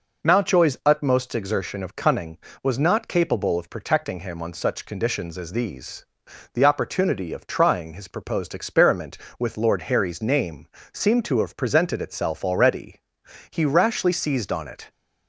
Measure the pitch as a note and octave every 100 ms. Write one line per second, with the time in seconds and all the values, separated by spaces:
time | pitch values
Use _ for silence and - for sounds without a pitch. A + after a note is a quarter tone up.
0 | _ _ D#3 F#3+ F#3+ F3+ E3 B2+ D3 D3+
1 | C#3 B2+ - A#2 F#2+ G2+ F#2 G2+ F#2 -
2 | D#3 A#2+ E2 D#2+ - - C#3 B2 D#3 G#3+
3 | - F3 E3 A2+ F#2+ F2 - G#2+ - D#3
4 | - F2+ F#2 E2+ E2+ F2 A#2 - - G2
5 | A#2 - E2+ E2+ E2 G#2 A2+ C2 - -
6 | _ _ _ - - - C#3 - B2 -
7 | F#3 G2 F2 C#2+ - - E3 G2 D#2+ E2+
8 | - A2 - G#2+ F2+ F#2 - - E3+ G2
9 | D#2+ - - - A#2 - A2+ G2 - B2
10 | F#2+ E2 A2 C#3+ F2+ C#2+ D#2+ - - -
11 | G#3 A#3+ - A#2+ F#2+ - B2 C#3 F3 G2
12 | E2 - E2+ D#2+ F#2 F#2 B2 G2 G#1+ -
13 | _ _ _ - - - D3+ D3+ A3 -
14 | F3+ F3 D#3 C3 G2 E2+ C#2+ - - _
15 | _ _